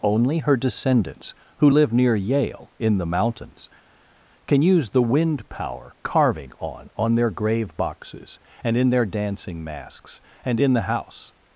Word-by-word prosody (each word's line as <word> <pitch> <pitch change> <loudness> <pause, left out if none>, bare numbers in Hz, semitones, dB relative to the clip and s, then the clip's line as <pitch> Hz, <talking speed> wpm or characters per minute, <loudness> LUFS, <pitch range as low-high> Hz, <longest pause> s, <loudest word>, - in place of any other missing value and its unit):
Only 120 +9 +2
her 145 -3 +3
descendants 125 -4 -1 0.2
who 145 - +7
live 145 -3 +5
near 120 -1 +4
Yale, 130 +8 -2
in 110 -4 +2
the 85 - -3
mountains, 110 +8 -3 0.8
can 140 - +4
use 165 - +4
the 125 - +4
wind 145 0 +1
power - - -9
carving 70 -5 +1
on - - -9
on 115 +1 +1
their 120 0 +2
grave 110 +2 -2
boxes - - -7 0.2
and 115 0 0
in 125 +1 +3
their 125 -2 +3
dancing 100 -5 -6
masks 80 -2 -12 0.2
and 120 -3 -1
in 135 -2 +4
the 115 - +2
house. - - -6
115 Hz, 155 wpm, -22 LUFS, 105-135 Hz, 0.8 s, who